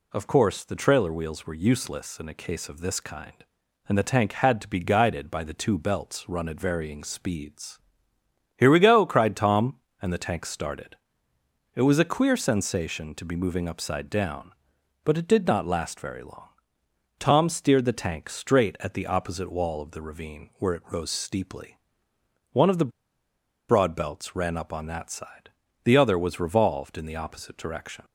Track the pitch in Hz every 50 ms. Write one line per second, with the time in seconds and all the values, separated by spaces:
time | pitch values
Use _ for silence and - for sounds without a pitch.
0 | _ _ - 107 - - - 143 113 95 - - - _ 98 - - - 139 135
1 | 101 82 80 82 80 78 78 - - - 80 80 92 117 127 123 - - 73 69
2 | - - - - 80 80 78 - - - 85 - - - 73 78 87 92 - -
3 | _ - - 73 80 - _ _ - _ _ _ _ _ _ _ _ - 101 101
4 | 98 - - 127 110 95 - - - 131 123 107 - - - 95 - - 101 104
5 | 117 113 80 71 71 76 - 80 82 78 78 - - - 104 82 76 101 101 85
6 | - _ - - - - 87 85 82 82 78 - 95 92 87 82 80 76 73 73
7 | 76 - - - _ 98 87 78 73 73 _ - - - - _ _ _ _ _
8 | _ _ _ _ _ _ _ _ _ _ _ _ 120 131 151 175 185 220 233 226
9 | 185 165 - 127 110 110 98 - 110 104 104 104 113 131 - _ _ _ _ _
10 | - 90 90 - - - 87 82 - - - - 87 73 71 - - - - _
11 | _ _ _ _ _ _ _ _ _ _ _ _ _ _ _ 123 123 143 143 151
12 | 170 170 - - 262 277 254 233 - - 113 101 - - - 92 80 78 - -
13 | 78 78 78 - 92 80 85 87 92 90 85 90 87 85 82 - - - 80 73
14 | 71 73 - 104 101 82 73 71 - - _ _ _ _ _ _ _ _ _ _
15 | _ 151 151 165 170 - 220 226 180 175 113 101 80 85 90 85 82 - - -
16 | - 71 64 64 64 - - - - _ _ _ _ _ _ _ _ _ _ _
17 | _ _ _ _ - 143 143 151 165 170 165 - _ 143 135 135 123 123 117 -
18 | - 92 80 76 - - - - - - 131 135 117 92 - - - 95 - 98
19 | 90 87 90 92 - - 87 85 92 87 85 90 87 82 78 76 73 76 85 82
20 | 78 78 78 80 80 78 76 73 - _ _ _ 101 95 87 82 _ - - 87
21 | 78 - - - - - - 95 90 _ - - - - _ _ _ _ _ _
22 | _ _ _ _ _ _ _ _ _ _ _ 123 156 190 196 170 160 - - _
23 | _ _ _ _ _ _ _ _ _ _ _ _ _ - 117 104 95 87 80 82
24 | 80 76 76 _ - - - - 90 85 82 82 78 _ 85 78 78 80 82 80
25 | - - - - - - - - _ - _ _ _ _ _ _ _ 117 123 143
26 | 139 110 95 87 87 87 - - 90 80 85 113 110 92 73 71 69 - - 87
27 | 78 80 80 80 80 78 - - - - - - - 82 80 76 - - - -
28 | - _